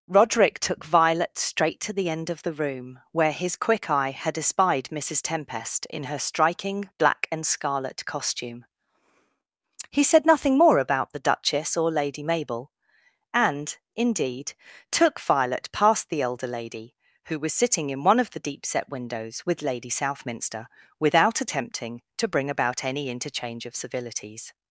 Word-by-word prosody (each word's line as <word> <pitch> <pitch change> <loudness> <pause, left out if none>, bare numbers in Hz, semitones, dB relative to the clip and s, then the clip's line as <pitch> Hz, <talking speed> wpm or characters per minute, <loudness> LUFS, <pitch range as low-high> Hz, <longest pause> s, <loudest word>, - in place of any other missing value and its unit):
Roderick 205 +2 +5
took 180 - -2
Violet 165 +1 +3
straight 160 0 0
to 215 - -4
the 195 -4 -1
end 160 +1 -5
of 170 -3 -6
the 170 - -3
room, 130 -4 -6
where 160 -1 +3
his 180 +4 -2
quick 225 -6 0
eye 140 -2 +2
had 160 +4 -4
espied 160 -4 +2
Missus 150 0 -1
Tempest 145 -8 -4
in 150 -3 -8
her 145 +2 -6
striking 185 +8 0
black 150 -2 +3
and 160 -1 -4
scarlet 140 -2 -1
costume. 120 -5 -4 1.3
He 290 - +3
said 320 +2 +7
nothing 290 -4 +5
more 330 -1 +8
about 135 +1 -1
the 145 - -7
Duchess 145 +4 +1
or 165 0 +2
Lady 145 -2 -2
Mabel; 145 -5 -3 0.6
and, 150 -11 +1 0.2
indeed, 160 - -1 0.4
took 330 -3 +4
Violet 125 -2 0
past 215 +1 +3
the 155 -4 -2
elder 125 +1 -3
lady, 115 -1 -9 0.3
who 160 -2 -5
was 160 +1 -1
sitting 205 - +3
in 135 0 -6
one 220 - +6
of 245 -4 0
the - - -9
deep 145 -1 -8
set - - -2
windows 120 -3 -8
with 175 -3 -1
Lady 125 -4 -5
Southminster, 120 -4 -4 0.3
without 165 +9 +5
attempting 120 - -5 0.2
to 230 - +1
bring 140 -8 -1
about 125 -3 -1
any 135 +1 -3
interchange 120 -2 -6
of 120 - -12
civilities. 115 -3 -7
150 Hz, 160 wpm, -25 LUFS, 130-175 Hz, 1.3 s, more